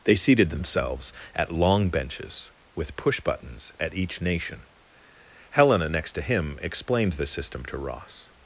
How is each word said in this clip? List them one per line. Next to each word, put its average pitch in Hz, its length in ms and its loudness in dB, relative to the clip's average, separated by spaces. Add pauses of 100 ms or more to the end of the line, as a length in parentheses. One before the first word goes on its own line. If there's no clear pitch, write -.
They 107 120 6
seated 110 340 6
themselves 65 640 -2 (220)
at 82 160 -2
long 92 380 4
benches, - 600 -6 (220)
with 78 220 -8
push - 240 0
buttons - 600 -6
at 82 140 -4
each 92 260 -4
nation. 85 440 -4 (880)
Helena, 110 380 6
next 80 240 -2
to 87 80 -4
him, 78 400 -2
explained 104 520 0
the 73 140 -2
system - 380 -4
to - 120 -8
Ross. - 540 -10 (140)